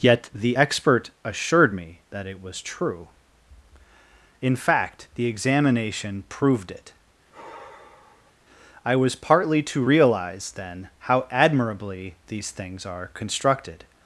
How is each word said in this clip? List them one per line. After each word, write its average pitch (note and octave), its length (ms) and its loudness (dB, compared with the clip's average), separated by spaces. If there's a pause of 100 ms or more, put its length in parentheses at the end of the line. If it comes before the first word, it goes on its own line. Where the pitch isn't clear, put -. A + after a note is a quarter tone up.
Yet A#2+ 320 6
the A#2 240 -2
Expert C3+ 560 2 (140)
assured B2 500 2
me F2 280 -12 (100)
that G2+ 160 -10
it F#2+ 160 -14
was F#2 180 -12
true; F2+ 480 -8 (1300)
in C3 120 2
fact, B2 600 0
the A#2+ 100 -2
examination A#2 1040 0
proved B2 400 0
it. - 240 -18 (1900)
I B2 120 2
was C3 180 2
partly D#3 480 2
to C#3+ 220 -2
realize, A2+ 720 2
then, F#2 320 -12 (120)
how B2+ 300 0
admirably G#2+ 880 0 (120)
these G#2+ 220 -8
things F#2 360 -12
are F2+ 260 -10
constructed. A2 720 -2 (220)